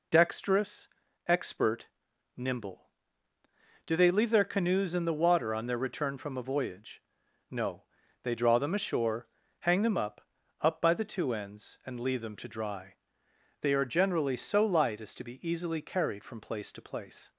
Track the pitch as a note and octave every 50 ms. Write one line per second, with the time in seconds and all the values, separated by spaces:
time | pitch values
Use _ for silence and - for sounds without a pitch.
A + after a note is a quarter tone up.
0 | _ _ - D#3+ E3+ - - - - - F#3+ G3+ G#3 - - - - _ _ _
1 | _ _ _ _ _ - F3 F3 - - - - C3+ A2 A2+ A#2 - _ _ _
2 | _ _ _ _ _ _ _ - B2 C3 B2+ A#2+ G#2+ G2 F2+ - _ _ _ _
3 | _ _ _ _ _ _ _ _ _ _ _ _ _ _ _ _ _ - E3 D#3+
4 | F3+ F3 F3+ G3+ A#3 G#3+ A3+ G#3+ G3 - - G3 F3 F3 F#3 F#3+ G3 F3 E3 F3+
5 | E3+ E3 D#3+ D3+ E3 F3 F3 E3 B2+ A2 A2 A2 A#2 B2 B2 A#2+ B2+ B2+ - -
6 | D3+ C#3 C#3 C3 - D3 C3+ C3 A#2+ B2+ C3+ C#3+ C3 G2+ F2+ F#2+ A2 - - -
7 | _ _ _ _ _ _ _ _ _ _ C3 A#2+ A2+ G2+ F2 - _ _ _ _
8 | _ _ _ _ _ B2 A#2+ A#2 A#2+ A#2 A#2 A#2+ C3+ D3+ F3+ G#3 - - - B2+
9 | A#2 A2+ G#2+ A#2+ - _ _ _ _ _ _ _ - F3 F3+ F#3+ G#3+ A#3 G3+ C3
10 | G#2+ G#2 _ - _ _ _ _ _ _ _ _ - D#3+ D#3+ - - E3 E3+ F3+
11 | G#3+ - - - E3 C3 A#2 G#2+ G2+ G2+ G2+ G#2 - - - _ _ C3 B2 A#2+
12 | A#2+ C3 C3 B2 A2 A2 G#2 - - A#2+ - A2 A2 G#2 G2+ F#2+ F#2 G2 _ _
13 | _ _ _ _ _ _ _ _ _ _ _ _ - C#3+ C#3 C#3 C#3 B2 - E3
14 | F#3+ G3 F3+ E3 C#3+ C#3 C3 A#2+ - - - G#3 A3 G#3+ F3+ D#3+ C#3+ A#2+ G#2+ G#2+
15 | A2 - - - B2+ B2 B2 C3+ - E3+ E3+ E3 F3 E3 D#3+ D#3+ - - - F#3+
16 | E3 B2+ G#2 G#2 - - B2+ A2 - - A2+ G#2+ G#2 - - - - - - A#2+
17 | G2+ G2 - - - - _